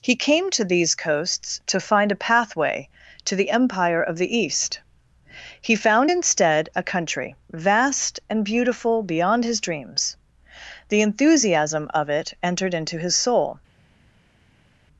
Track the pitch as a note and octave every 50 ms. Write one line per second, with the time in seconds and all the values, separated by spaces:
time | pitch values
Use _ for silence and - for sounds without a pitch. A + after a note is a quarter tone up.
0 | - - B3 B3 - C#4 D4 E4 F#4+ G4 - - G#3+ F3 F3+ F3 E3 D#3+ - -
1 | - E3 D3+ D3 E3 - - - - - - - _ - - F#3 - - G#3+ G3+
2 | G#3 G#3 G3+ - - - A#3 A#3 A#3 A3 - E3 D3 - - - - _ _ _
3 | - - - - _ - G3 F#3 G3+ - - A#3+ B3+ B3 G3 F#3 F3+ F3 E3+ E3
4 | - - E3 E3 F3+ F3 A3+ A#3+ G3 C#3 - - - - - - _ _ _ _
5 | _ _ _ _ _ _ - - - - - _ - - A3+ G3+ - A3 G#3+ A3+
6 | C4+ D#4+ F4+ F4+ - - - - F#3+ E3 D#3 D3+ D#3+ - _ F#3+ F3 - - F3+
7 | E3 D3+ - C#3+ B2+ - C3 _ _ - - D#3+ D#3+ G3 G3+ A3 B3+ C#4+ C4+ -
8 | - - - - _ - G#3 A3 G#3 G3 A3 A#3+ A#3+ B3 A3+ - - A#3 A3+ A3+
9 | G#3+ F3 E3 D#3+ E3+ F#3+ A3+ A#3+ A#3 A#3 A#3 G#3+ - F3+ E3 D3 B2 - - -
10 | - - - _ _ _ _ _ _ _ - - - - - - _ _ G#3 G#3
11 | G#3+ G#3+ G#3 - C#4 D#4 E4 C#4+ B3+ G#3 E3 D3+ D3+ D#3 D#3 D#3 D3+ - - D#3
12 | D3 D3 D3 D3+ D#3 - - _ - F3+ F3+ F3 F#3+ F#3+ F3 D#3+ D#3 D3+ E3+ D#3+
13 | E3 F3+ - - - B3+ A#3+ G3 D3 C#3 - - _ _ _ _ _ _ _ _
14 | _ _ _ _ _ _ _ _ _ _ _ _ _ _ _ _ _ _ _